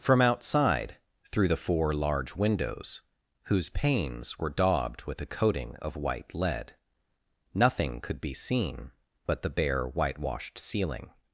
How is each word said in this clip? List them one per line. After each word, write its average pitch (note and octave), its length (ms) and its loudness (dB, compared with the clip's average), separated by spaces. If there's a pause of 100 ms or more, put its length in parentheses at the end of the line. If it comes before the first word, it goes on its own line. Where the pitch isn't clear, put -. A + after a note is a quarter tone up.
From B2+ 180 6
outside, A#2+ 760 2 (360)
through G2 180 4
the E2 100 4
four D#2+ 360 2
large D2 400 0
windows, F#2+ 680 0 (420)
whose F#2+ 240 2
panes D2 720 -2
were D#2+ 100 -2
daubed C#2+ 560 0
with - 160 -6
a - 60 -6
coating C#2+ 560 0
of - 160 -6
white C2+ 360 -4
lead, D#2+ 380 -2 (840)
nothing D#2+ 460 2
could - 220 -8
be C#2+ 100 -6
seen E2+ 600 -2 (340)
but - 160 -2
the E2 80 -2
bare C2+ 360 0
whitewashed C2+ 720 -4
ceiling. E2 520 -2 (240)